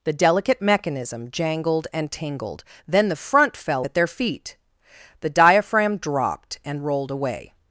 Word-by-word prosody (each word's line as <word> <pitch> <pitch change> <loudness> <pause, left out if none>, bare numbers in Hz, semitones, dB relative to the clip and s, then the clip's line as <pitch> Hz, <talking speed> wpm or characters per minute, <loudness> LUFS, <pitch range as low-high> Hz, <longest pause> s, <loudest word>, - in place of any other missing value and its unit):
The 155 - -2
delicate 185 - +2
mechanism 135 - -1
jangled 160 +2 -2
and 155 -2 -5
tingled, 145 -3 -8 0.2
then 205 +2 +3
the 165 - -2
front 280 - +3
fell 135 -5 -3
at 140 - -8
their 170 0 +3
feet. 255 - -6 0.6
The 155 - -3
diaphragm 205 +6 +5
dropped 145 -5 -4
and 145 0 -7
rolled 140 -2 -3
away. 135 -2 -6
160 Hz, 150 wpm, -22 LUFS, 145-195 Hz, 0.6 s, diaphragm